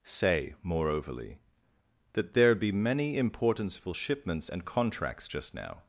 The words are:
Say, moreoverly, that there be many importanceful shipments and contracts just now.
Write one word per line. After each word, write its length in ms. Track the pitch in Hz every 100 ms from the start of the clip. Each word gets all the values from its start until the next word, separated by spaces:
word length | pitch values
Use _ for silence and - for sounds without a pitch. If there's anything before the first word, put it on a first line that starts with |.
Say, 520 | - - 98 82 65 -
moreoverly, 680 | 87 82 78 76 73 60 52 - _ _ _ _ _ _ _
that 200 | - 95
there 220 | 123 120
be 160 | 107 107
many 460 | 98 113 139 147 139
importanceful 760 | 120 - 117 110 101 - 92
shipments 580 | 85 - 139 95 82 -
and 180 | 87
contracts 640 | - 120 117 - 65 - -
just 280 | 69 -
now. 240 | 62 50 50